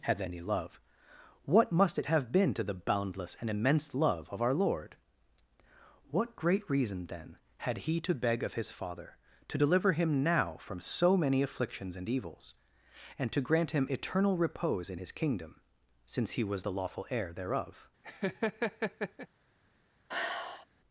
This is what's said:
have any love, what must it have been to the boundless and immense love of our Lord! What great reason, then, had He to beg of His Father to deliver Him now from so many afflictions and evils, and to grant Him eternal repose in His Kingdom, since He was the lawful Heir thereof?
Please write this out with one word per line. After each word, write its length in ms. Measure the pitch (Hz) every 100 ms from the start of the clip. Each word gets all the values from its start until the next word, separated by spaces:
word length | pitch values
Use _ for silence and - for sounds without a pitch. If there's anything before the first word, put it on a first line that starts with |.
have 200 | - 98
any 200 | 92 87
love, 380 | 87 98 87 - _ _ - - - _
what 260 | - 185 226
must 260 | 170 190 -
it 80 |
have 260 | 139 160 117
been 220 | 160 185
to 100 | 113
the 100 | 98
boundless 640 | 92 - 101 98 92 87 -
and 80 | 113
immense 460 | 104 123 156 -
love 320 | 127 151 85 78
of 100 | 101
our 120 | 120
Lord! 420 | 147 190 82 - - _ _ _ _ _ _ - - - - -
What 260 | 156 233
great 340 | - 165 196 -
reason, 380 | 139 113 95 85
then, 300 | 87 85 - _ _
had 200 | 131 110
He 200 | - 165
to 140 | 160
beg 280 | 139 117 117
of 100 | 110
His 180 | - 107
Father 460 | - 90 87 82 - _ - -
to 100 |
deliver 380 | 139 147 180 196
Him 300 | 156 165 143
now 340 | 151 165 90 80
from 200 | - 92
so 380 | - - 180 190
many 240 | 143 131
afflictions 540 | 139 - 123 - 95
and 120 | 90 92
evils, 460 | 127 90 76 - - _ _ _ - - -
and 140 | 127
to 100 | 147
grant 300 | 127 160 165
Him 160 | 151 135
eternal 480 | 135 - 190 202 180
repose 520 | 165 - 165 98 87
in 100 | 90
His 140 | 92
Kingdom, 480 | - 156 113 80 - _ _ _ _ -
since 260 | - 110
He 120 | -
was 200 | 101 101
the 100 | 101
lawful 340 | 95 92 - -
Heir 240 | 123 87
thereof? 540 | 87 92 127 92 - - _ - - 190 - 220 - 220 - 214 - 196 - - _ _ _ _ _ _ _ _ - - - - - - _ _